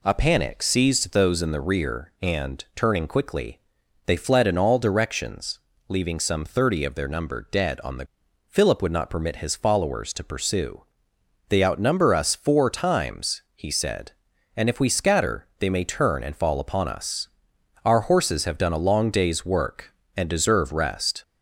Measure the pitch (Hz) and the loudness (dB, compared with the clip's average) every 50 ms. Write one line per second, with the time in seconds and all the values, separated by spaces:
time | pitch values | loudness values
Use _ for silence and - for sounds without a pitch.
0 | _ 98 101 - 123 156 170 113 71 57 - - - - - 127 127 135 131 - | _ 0 0 2 2 4 4 2 0 -2 -4 -6 -4 0 2 4 4 4 2 0
1 | - 98 - 101 98 90 87 82 87 80 76 71 67 87 98 92 78 65 58 60 | -2 0 2 4 4 4 2 0 0 -2 -2 -2 0 0 0 0 0 -2 -4 -8
2 | 78 - _ _ 95 90 85 76 69 67 67 - - _ _ - - 113 104 87 | -10 -14 _ _ -4 -2 -2 -2 -4 -6 -8 -10 -14 _ _ -2 0 0 2 0
3 | 80 76 - 135 143 - - 76 60 57 - _ _ _ _ _ _ _ _ _ | -2 -2 -2 -4 -4 -2 -6 -6 -6 -6 -14 _ _ _ _ _ _ _ _ _
4 | _ - 90 87 - - 131 127 120 101 87 87 95 110 123 127 117 107 95 107 | _ 0 0 0 2 2 4 4 4 4 2 2 4 4 2 4 2 2 2 2
5 | 113 - - - - 60 95 - - - - _ _ _ _ _ _ _ 95 95 | 0 0 -4 -6 -6 -8 -10 -10 -10 -10 -12 _ _ _ _ _ _ _ -2 -2
6 | 90 85 82 78 - - 82 78 76 - - 123 131 127 101 78 71 69 69 76 | -2 -2 -2 -2 -2 -2 -2 -2 -4 -2 0 2 2 2 2 0 -2 -4 -4 -4
7 | 71 67 76 82 82 73 65 58 50 _ - 98 95 80 64 - - 67 65 64 | -6 -4 -4 -6 -6 -6 -8 -10 -8 _ -2 0 0 0 -2 -6 -8 -10 -8 -8
8 | 65 - _ _ _ _ _ _ _ _ - - 208 196 - - 98 85 82 85 | -12 -14 _ _ _ _ _ _ _ _ 2 4 4 4 4 2 0 -2 0 -2
9 | 71 - - 82 80 82 - - - - - - - 110 107 101 87 73 62 55 | -2 -2 -4 -4 -4 -4 -6 -6 -6 -8 -6 -2 0 2 2 2 0 -2 -4 -8
10 | 53 - - - - - 71 69 - - - 95 78 55 - - _ _ _ _ | -8 -10 -10 -12 -10 -10 -10 -6 -4 -2 -2 -2 -4 -4 -8 -16 _ _ _ _
11 | _ _ _ _ _ _ _ _ _ _ 104 98 95 92 - - 101 131 170 190 | _ _ _ _ _ _ _ _ _ _ 2 4 4 4 2 2 0 0 2 4
12 | 175 127 92 78 - - - - _ 151 147 147 135 117 - - - 180 170 107 | 4 4 4 2 2 -2 -4 -2 _ 2 4 4 2 2 0 -2 -2 0 0 0
13 | 73 58 50 50 - - - - _ _ _ _ - 76 - - - 69 53 50 | -2 -4 -8 -8 -6 -6 -6 -6 _ _ _ _ -10 -6 -4 -4 -4 -4 -6 -8
14 | - - _ _ _ _ _ _ _ _ _ - 110 120 - - 139 123 - - | -10 -16 _ _ _ _ _ _ _ _ _ -2 0 0 2 0 0 0 0 2
15 | - 196 202 185 - - 55 53 - _ _ _ - 95 95 90 90 - - - | 2 2 2 2 0 -2 -6 -8 -12 _ _ _ -2 0 0 0 -2 -4 -2 0
16 | 151 110 76 65 57 71 76 _ 87 80 71 69 - - - 95 90 65 50 - | 0 0 0 -2 -4 -8 -4 _ -2 0 0 -2 -4 -4 -2 -2 -2 -2 -6 -8
17 | - - - - - _ _ _ _ _ _ _ _ _ _ _ _ 113 117 113 | -8 -8 -8 -8 -8 _ _ _ _ _ _ _ _ _ _ _ _ 4 4 4
18 | 104 - 180 185 - - 82 73 - 87 78 - 92 85 82 78 85 95 101 107 | 4 4 2 2 4 0 -2 -2 -2 -4 -2 0 0 0 0 2 2 2 2 4
19 | 110 113 101 101 92 85 80 - - 87 92 85 67 - - - - - _ _ | 2 2 2 2 2 2 0 -2 -2 -2 0 0 0 -2 -6 -14 -20 -20 _ _
20 | _ _ _ 101 90 80 85 80 - 113 110 98 76 - 78 78 80 67 50 - | _ _ _ -6 -2 -2 0 0 2 4 4 2 2 0 0 -2 -2 -2 -2 -4
21 | - - - - - _ _ _ | -4 -4 -4 -6 -12 _ _ _